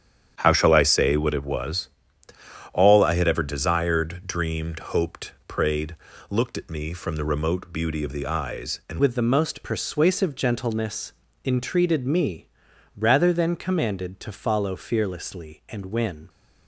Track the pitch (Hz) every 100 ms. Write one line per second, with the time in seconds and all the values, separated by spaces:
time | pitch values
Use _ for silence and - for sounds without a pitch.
0 | _ _ _ - 82 80 85 80 73 -
1 | 69 73 76 71 69 67 65 85 - _
2 | _ _ - - - - - - 98 104
3 | 80 85 82 80 73 71 85 85 85 82
4 | 80 87 92 87 82 80 80 80 - 87
5 | 82 - - - - - 78 76 78 80
6 | - - - 101 123 95 - 80 78 82
7 | - 78 76 73 80 90 87 85 82 76
8 | 73 71 69 80 64 60 60 - - 82
9 | 135 120 117 135 160 - - 110 - -
10 | 170 180 175 135 127 120 123 110 107 -
11 | - _ _ _ 135 127 127 180 175 156
12 | 123 170 131 80 - _ _ _ _ -
13 | 110 139 175 170 170 170 - 180 117 95
14 | 92 95 - - 123 107 101 95 - 113
15 | 104 90 - 90 78 - - 107 95 113
16 | 113 78 85 _ _ _